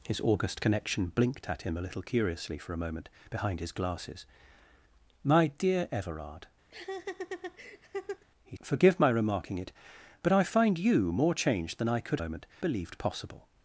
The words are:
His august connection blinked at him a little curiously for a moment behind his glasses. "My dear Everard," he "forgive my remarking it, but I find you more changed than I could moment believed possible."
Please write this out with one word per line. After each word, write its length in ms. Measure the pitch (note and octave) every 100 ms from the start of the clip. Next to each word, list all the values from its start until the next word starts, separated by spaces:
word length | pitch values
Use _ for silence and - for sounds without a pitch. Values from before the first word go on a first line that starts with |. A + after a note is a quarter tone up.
His 180 | - G#2+
august 400 | A#2 G2+ G2 -
connection 460 | A2 G#2+ - - F2+
blinked 400 | - B2 C3+ -
at 140 | E2+
him 160 | F#2+ E2
a 40 |
little 200 | F2+ G2
curiously 560 | - A#2+ G2+ E2 - D#2
for 160 | -
a 100 | E2+
moment 260 | E2 D#2+ - - -
behind 300 | G#2+ G#2 F2
his 120 | F2
glasses. 540 | - F2+ F2 - - - - - - - - _ _ _ _
"My 240 | C#3 D#3+ D#3+
dear 400 | C#3+ F#3+ F#3 F3
Everard," 560 | A2+ F#2 D#2 D2+ D2+ - _ _ - - F#4+ G4 F#4 F4+ F#4 F4+ - - G#4 - G4 F#4+ G4 _ _
he 120 | - -
"forgive 380 | - C#3 F3+ F3
my 100 | D3
remarking 480 | A#2 G#2+ G2 - F2+
it, 140 | F#2 - - - - -
but 120 | -
I 100 | G3
find 340 | F#3 A3+ A3+ E3+
you 360 | G#3 F3+ F2+
more 220 | F2+ D#3
changed 440 | E3 D3+ G2+ E2 -
than 100 | A#2
I 120 | A#2
could 200 | - D3+
moment 260 | E2 D#2+ - -
believed 400 | F3 A2+ E2+ -
possible." 480 | G2 - - - - _